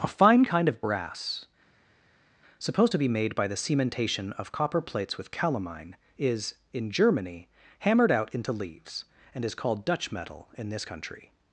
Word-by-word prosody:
A - - +2
fine 230 +6 +8
kind 170 -8 +2
of 120 -7 +1
brass, 100 -6 -4 1.1
supposed 230 +3 +3
to - - +1
be 140 - +2
made 110 -2 0
by 100 - 0
the 100 - -5
cementation 115 -4 -1
of - - -10
copper 150 +2 0
plates 100 -9 -5
with - - -12
calamine, 90 - -4 0.2
is, 115 -6 -2 0.2
in 115 -4 -4
Germany, 90 - +2 0.3
hammered 225 +3 +5
out 110 +2 0
into 125 +1 -3
leaves, 95 -8 -9 0.3
and 125 - -6
is 110 -4 -3
called 110 -1 -3
Dutch - - -1
metal - - -10
in 115 -3 -9
this 105 -1 -5
country. - - -11
115 Hz, 165 wpm, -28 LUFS, 100-150 Hz, 1.1 s, fine